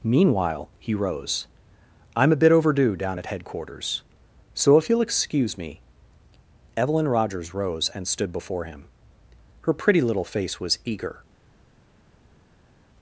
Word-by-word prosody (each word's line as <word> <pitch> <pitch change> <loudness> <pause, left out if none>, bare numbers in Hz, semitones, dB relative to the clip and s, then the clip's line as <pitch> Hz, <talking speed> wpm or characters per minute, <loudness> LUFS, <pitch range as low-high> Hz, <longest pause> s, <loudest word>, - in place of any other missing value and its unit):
Meanwhile" 95 - +2
he 110 - -3
rose 100 -2 -3 0.7
"I'm 130 +7 +5
a 160 - +1
bit 160 0 +9
overdue 145 -9 +4
down 95 -1 -4
at 90 - -9
headquarters; - - -6 0.5
so 140 +2 +7
if 160 - +1
you'll 230 0 +4
excuse 145 - 0
me" 80 -7 -11 1.0
Evelyn 155 0 +1
Rogers 100 -7 -1
rose 90 -5 -1
and 95 -2 -8
stood 95 -1 -1
before 85 -1 -6
him. 75 -3 -15 0.8
Her 160 - +1
pretty 180 +3 +4
little 115 -4 0
face - - -5
was - - +1
eager. - - -7
110 Hz, 130 wpm, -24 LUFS, 90-155 Hz, 1.0 s, bit